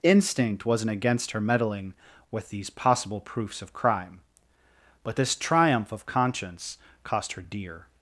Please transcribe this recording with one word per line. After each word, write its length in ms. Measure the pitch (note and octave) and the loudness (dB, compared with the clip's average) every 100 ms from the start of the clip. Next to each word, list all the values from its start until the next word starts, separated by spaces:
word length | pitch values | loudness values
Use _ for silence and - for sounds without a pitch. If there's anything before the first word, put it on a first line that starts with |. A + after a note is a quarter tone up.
Instinct 600 | E3 G3+ G3 - A#2 G2 | 8 6 6 0 -2 0
wasn't 260 | A#2 A2+ A2 | 0 2 0
against 400 | G#2 A#2+ A#2+ - | 0 2 0 -2
her 100 | A2 | -4
meddling 520 | G#2+ A#2+ A2+ G2+ F#2+ - - - _ | 0 2 0 -4 -10 -16 -20 -20 _
with 180 | A2 - | -10 -8
these 200 | G2+ F#2+ | -12 -12
possible 500 | - B2+ B2 G2 G#2 | 0 2 2 0 -8
proofs 420 | - - G#2+ - | -8 -8 -6 -8
of 120 | G2 | -14
crime. 480 | - A#2+ G2+ F2+ F#2 _ _ _ _ _ _ _ _ | 0 0 0 -6 -18 _ _ _ _ _ _ _ _
But 140 | C#3+ B2+ | -6 -2
this 200 | C3 - | -2 -2
triumph 560 | - E3 E3 B2 G#2 | 2 4 6 4 0
of 140 | G#2+ - | -10 -4
conscience 720 | C3 B2+ A#2+ F#2 F2 - - - _ | 0 0 -2 -10 -12 -14 -16 -20 _
cost 300 | - G#2+ - | -4 -4 -4
her 80 | - | -12
dear. 480 | E2+ G2+ F#2 E2 - _ | -10 -10 -10 -14 -20 _